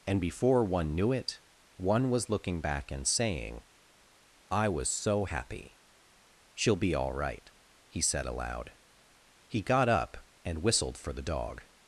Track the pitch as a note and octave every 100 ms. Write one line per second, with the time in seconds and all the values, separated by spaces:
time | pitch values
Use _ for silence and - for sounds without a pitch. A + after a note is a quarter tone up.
0 | - G2 F2 - B2 B2+ G#2 F2+ D#2 D#2+
1 | G#2+ C3 - - - - - - F#2 A2
2 | C3 B2 A2 G#2 - E2+ D2+ C#2+ - C#2
3 | C2+ - A2+ D#2 A1 A1 - - - -
4 | - - - - - G2+ G#2+ D#2 B1+ -
5 | G#2+ G#2 F#2+ D2+ - F2+ - - - -
6 | - - - _ - - - F#2+ F#2+ C#2+
7 | C2 C2+ C#2+ A1 - - - - - F2
8 | E2+ D2+ B1+ A#1+ A#1+ A#1+ A#1+ - - -
9 | - - - - - A#2 F#2 C3 A#2+ G#2
10 | - - - - F#2 D#2+ G2+ A#2 C2 A#1+
11 | - B1+ C#2 C#2+ A1+ - - -